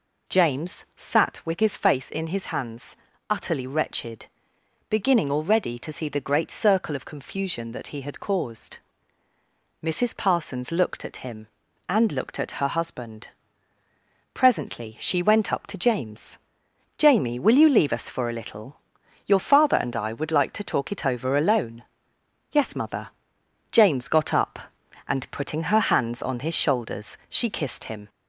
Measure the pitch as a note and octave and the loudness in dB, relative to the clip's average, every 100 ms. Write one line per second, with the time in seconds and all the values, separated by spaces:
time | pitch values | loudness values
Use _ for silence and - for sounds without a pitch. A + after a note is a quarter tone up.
0 | _ _ _ F#3 E3 C3 F3 - - - | _ _ _ 2 2 0 -4 -8 -14 -16
1 | - A3 - - - E3+ G#3+ - - C3 | 0 2 2 -2 -6 0 0 2 2 2
2 | - D#3+ D#3+ F#3+ - D#3 A#2+ A2+ - - | -2 -6 -4 -4 -4 -4 -4 -8 -10 -10
3 | _ _ _ G#3 - D3 B2+ D3 - - | _ _ _ -4 -2 -4 -2 -2 -2 -4
4 | A#2 A2+ - _ _ _ _ _ _ G#3+ | -6 -12 -16 _ _ _ _ _ _ 0
5 | A3+ B3 C#3+ D3 D#3 A3 A#2+ A#2+ - - | 4 4 4 0 2 0 0 -6 -8 -6
6 | D3+ D3 C3+ C#3+ - - G#3+ F#3+ - C#3 | -4 -4 0 0 0 0 2 2 0 -6
7 | - D3 - F#3+ F#3+ - A#2 A2+ - C#3+ | -6 -14 -8 -6 -4 -4 -6 -8 -8 -8
8 | C3+ C#3+ - F#3+ B2+ A2+ - - _ _ | -8 -10 -2 -2 -2 -6 -10 -12 _ _
9 | _ _ _ _ _ _ _ _ D#3 D#3 | _ _ _ _ _ _ _ _ -4 -2
10 | B3 - G3 F3 - B2+ B2+ E3+ - - | -2 0 0 0 -2 -6 -4 -2 -2 -2
11 | - - C3 A2 G#2+ _ _ _ - F#3+ | -12 -10 -10 -10 -14 _ _ _ -4 0
12 | A3+ C#3 - - B2+ - C#3 - E3 - | 2 0 -4 -6 -6 -2 -2 -2 -4 -8
13 | A2+ A2 - _ _ _ _ _ _ _ | -12 -12 -16 _ _ _ _ _ _ _
14 | _ _ _ - B3+ A3+ - - A2+ A2 | _ _ _ 4 4 4 -6 -8 -12 -6
15 | - F3+ F3 A3 G3+ - - F3 A#3+ G#3 | -2 0 4 2 2 -4 -6 0 0 0
16 | A2 G#2+ - - _ _ _ _ _ - | -6 -10 -14 -14 _ _ _ _ _ 4
17 | D4+ A#3+ B2 A#2+ E3+ C4 D#4 B3+ D3 A#2+ | 6 6 2 2 4 6 6 6 2 -2
18 | - - A#2+ A#2 - G#2+ A#2 - _ _ | -4 -4 -4 -4 -8 -10 -12 -14 _ _
19 | _ _ - G3 - C#4+ D4+ - B2 A#2 | _ _ 0 0 6 6 6 2 0 -2
20 | G#2+ A#2 D#3 D#3 - - - D3+ - - | -4 -4 0 2 2 -2 -2 -2 -2 -2
21 | C#3 B2 C3 C#3 E3+ A3 A#2 A#2 - _ | -2 0 0 2 2 2 0 -10 -18 _
22 | _ _ _ _ _ D4 - C#3 A2+ G#2+ | _ _ _ _ _ 0 0 -2 -2 -4
23 | G#2+ _ _ _ _ _ _ - G3+ C3+ | -8 _ _ _ _ _ _ 6 6 4
24 | - D#3+ - C#3+ - - - _ _ - | 2 0 2 0 0 -6 -18 _ _ -20
25 | - C3+ - - - D#3 D#3+ G#3+ - D#3 | -4 -4 -4 -6 -4 -4 0 0 2 2
26 | A#2 A#2+ - B2 D3 E3 - B2+ A2 G#2+ | 2 -2 -2 -2 0 2 2 2 -2 -8
27 | - - _ - A#3 - C#3 - - G#2+ | -8 -12 _ 0 0 -2 -4 -4 -6 -8
28 | G#2 _ | -10 _